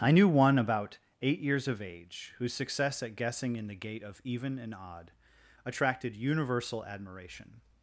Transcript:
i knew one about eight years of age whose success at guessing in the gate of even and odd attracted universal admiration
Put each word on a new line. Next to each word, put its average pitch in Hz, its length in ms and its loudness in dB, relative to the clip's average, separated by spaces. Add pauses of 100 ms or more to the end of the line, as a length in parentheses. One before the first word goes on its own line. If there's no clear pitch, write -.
i 117 60 6
knew 180 180 10
one 139 300 8
about 107 400 0 (240)
eight 143 200 0
years 139 260 0
of 120 120 -4
age 87 600 -14
whose 123 160 -2
success 139 480 -4
at 113 120 -10
guessing 120 400 -2
in 110 120 -8
the 104 80 -8
gate 110 260 -10
of 104 220 -14
even 131 340 -4
and 113 160 -10
odd 87 380 -14 (540)
attracted 127 500 0
universal 123 720 0
admiration 98 760 -14 (220)